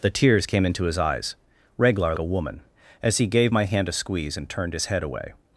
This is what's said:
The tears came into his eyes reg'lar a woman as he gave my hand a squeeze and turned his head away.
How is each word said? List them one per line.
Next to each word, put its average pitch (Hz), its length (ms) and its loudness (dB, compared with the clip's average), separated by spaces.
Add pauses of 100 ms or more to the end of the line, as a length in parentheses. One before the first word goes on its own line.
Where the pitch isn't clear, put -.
The 101 80 2
tears 113 360 4
came 98 200 2
into 92 200 0
his 82 120 -2
eyes 76 380 -2 (420)
reg'lar 98 400 2
a 82 60 -2
woman 85 380 -4 (400)
as 113 160 0
he 120 80 2
gave 117 280 2
my 107 140 2
hand 98 240 0
a 82 40 -6
squeeze 80 440 -4
and 73 120 -10
turned 87 240 -6
his 80 120 -4
head 92 180 -2
away. 69 300 -8 (240)